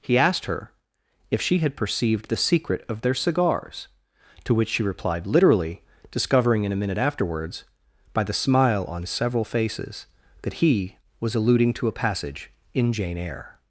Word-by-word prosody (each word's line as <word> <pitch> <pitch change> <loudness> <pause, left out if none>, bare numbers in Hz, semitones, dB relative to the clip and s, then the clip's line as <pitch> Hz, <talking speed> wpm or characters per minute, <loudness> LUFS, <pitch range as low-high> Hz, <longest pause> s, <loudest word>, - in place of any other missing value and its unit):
He 125 - +2
asked 170 +7 +4
her - - -6 0.6
"if - - 0
she 180 - +2
had 150 -4 -1
perceived 110 0 0
the 115 - 0
secret 170 -2 +1
of 110 -1 -5
their 125 +2 +2
cigars;" 175 +6 0 0.6
to - - +2
which 115 -1 +1
she 115 - 0
replied 85 -4 -3
literally, 100 - +4 0.3
discovering 120 -5 +3
in 100 - -2
a - - -2
minute 100 -1 -2
afterwards, 85 - -2 0.5
by 110 - +2
the 105 0 -5
smile 130 -5 +3
on 85 +1 -7
several 120 +4 -1
faces, 110 -1 -4 0.3
that - - -6
he 105 - +1 0.2
was 115 0 -3
alluding 120 +1 +4
to 120 - -3
a - - +1
passage 95 - -4 0.2
in 120 -2 +2
"Jane 95 -6 -4
Eyre". 85 -4 -9
115 Hz, 165 wpm, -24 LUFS, 100-125 Hz, 0.6 s, asked